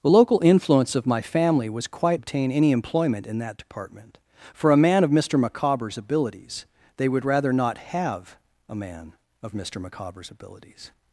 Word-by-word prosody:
The 140 - +2
local 220 +5 +6
influence 160 -8 +4
of 130 -2 -3
my 120 -2 0
family 165 -8 0
was 115 +2 -7
quite 170 -2 -1
obtain 130 -1 -4
any 150 +2 +3
employment 120 - -2
in 110 +1 -8
that 115 -2 -9
department, - - -16 0.4
for 155 - +2
a 145 - +6
man 175 +5 +5
of 160 - +1
Mister 150 0 +1
Micawber's 125 -3 -2
abilities. 115 -4 -5 0.3
They 130 - -1
would 130 0 -2
rather 140 -1 0
NOT 125 -2 -1
have 95 - -7 0.3
a - - -14
man 85 -6 -12 0.3
of 110 - -13
Mister 100 -1 -9
Micawber's 90 -1 -14
abilities. - - -21
130 Hz, 175 wpm, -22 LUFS, 110-155 Hz, 0.4 s, local